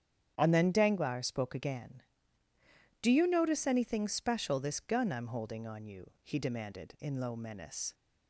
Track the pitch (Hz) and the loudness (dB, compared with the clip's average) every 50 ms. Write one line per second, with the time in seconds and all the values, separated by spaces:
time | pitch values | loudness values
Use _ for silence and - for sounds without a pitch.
0 | _ _ _ _ _ _ _ - 143 165 165 165 170 185 175 214 214 208 208 180 | _ _ _ _ _ _ _ 4 4 6 6 6 6 6 4 4 4 4 4 2
1 | 156 127 123 123 123 - _ - 127 - - 127 - 143 135 123 110 113 135 127 | 0 -2 -2 -4 -4 -4 _ -2 -2 -2 -4 -6 -6 -6 -6 -6 -10 -14 -18 -20
2 | _ _ _ _ _ _ _ _ _ _ _ _ _ _ - _ _ _ _ _ | _ _ _ _ _ _ _ _ _ _ _ _ _ _ -20 _ _ _ _ _
3 | - 233 247 285 349 359 359 339 330 320 311 - - 285 254 247 233 - - 214 | 2 4 6 6 6 4 4 4 4 4 2 0 0 2 2 2 0 0 -2 -2
4 | 208 202 - - _ 247 233 220 - - 143 135 131 147 143 - _ - 220 247 | -2 -2 -4 -4 _ -2 -2 -2 0 -2 -2 0 0 -4 -6 -6 _ -2 0 0
5 | 254 202 135 120 120 113 123 120 110 107 113 113 113 110 110 107 107 107 98 92 | 0 0 -2 -4 -4 -4 -6 -6 -6 -6 -6 -8 -8 -8 -8 -8 -10 -10 -12 -12
6 | - - _ _ _ - - 143 143 131 120 117 107 104 98 92 82 - - _ | -14 -16 _ _ _ -4 -4 -2 -2 -2 -2 -2 -6 -6 -8 -10 -12 -12 -14 _
7 | 147 151 139 131 127 120 117 117 113 110 107 95 82 71 - - - - - _ | -6 -4 -4 -2 -2 -4 -4 -6 -8 -10 -10 -10 -12 -12 -10 -8 -8 -8 -10 _
8 | _ _ _ _ _ | _ _ _ _ _